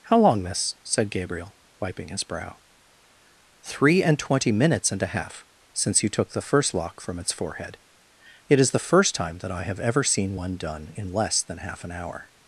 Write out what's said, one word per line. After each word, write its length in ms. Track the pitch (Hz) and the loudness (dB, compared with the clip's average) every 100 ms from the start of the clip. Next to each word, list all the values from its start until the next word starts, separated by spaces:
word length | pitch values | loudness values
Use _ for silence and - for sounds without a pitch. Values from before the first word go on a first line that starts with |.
"How 140 | - 233 | 4 6
long, 240 | 208 107 | 6 4
miss?" 320 | 90 - - - | -2 -4 -4 -6
said 260 | - - 104 | -2 0 0
Gabriel, 460 | 98 87 87 90 _ _ _ | -2 -4 -6 -8 _ _ _
wiping 300 | 92 - 85 | -8 -6 -10
his 140 | 95 | -8
brow. 340 | - 85 85 - _ _ _ _ _ _ _ _ _ _ | -8 -8 -8 -14 _ _ _ _ _ _ _ _ _ _
"Three 420 | - - 143 185 | -14 2 4 6
and 140 | 170 151 | 4 2
twenty 320 | - 135 123 | 2 2 2
minutes 400 | 104 156 117 - | 4 4 4 0
and 100 | 98 | -2
a 60 | 92 | -2
half 380 | 90 - - - _ _ | -2 -6 -12 -20 _ _
since 300 | - - 98 | -4 0 2
you 60 | 107 | 2
took 220 | - 101 | 0 -2
the 100 | 110 | -4
first 320 | - 143 143 | 2 2 2
lock 260 | 92 82 - | -2 -6 -8
from 200 | - 87 | -10 -6
its 120 | 87 | -6
forehead. 460 | - 87 76 92 - _ _ _ _ - - _ | -4 -6 -6 -12 -14 _ _ _ _ -20 -20 _
It 100 | 135 | 6
is 120 | 131 | 6
the 80 | 127 | 2
first 360 | - 175 196 | 4 4 4
time 220 | - 82 85 | 0 -6 -6
that 140 | 95 | -8
I 120 | 90 | -6
have 160 | 90 98 | -4 -2
ever 240 | 120 139 | 0 2
seen 320 | 131 - 95 | 2 0 0
one 240 | 95 90 90 | -2 -6 -6
done 360 | 80 78 78 | -6 -8 -10
in 180 | - 95 | -10 -4
less 300 | 95 104 - | -2 0 -2
than 160 | - 82 | -4 -8
half 260 | 92 - | -8 -10
an 60 | 90 | -10
hour." 400 | 87 85 - - _ | -10 -10 -12 -16 _